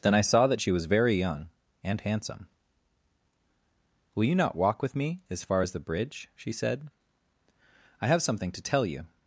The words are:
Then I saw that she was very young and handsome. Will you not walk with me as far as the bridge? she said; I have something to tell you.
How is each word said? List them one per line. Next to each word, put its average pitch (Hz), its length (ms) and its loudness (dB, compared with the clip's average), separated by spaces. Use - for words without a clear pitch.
Then 101 140 4
I 104 60 6
saw 120 260 4
that 123 140 0
she 101 100 0
was 87 140 2
very 107 300 4
young 85 340 -2
and 101 180 -4
handsome. - 460 -6
Will 107 100 0
you 143 120 2
not 185 200 0
walk 95 260 2
with 135 140 -4
me 151 340 -4
as 90 140 -6
far 95 180 0
as 90 120 0
the 85 80 -8
bridge? 92 560 -6
she - 160 -10
said; 123 360 -4
I 104 60 -2
have 160 160 4
something 92 300 -2
to 92 100 -14
tell 135 240 0
you. 78 200 -6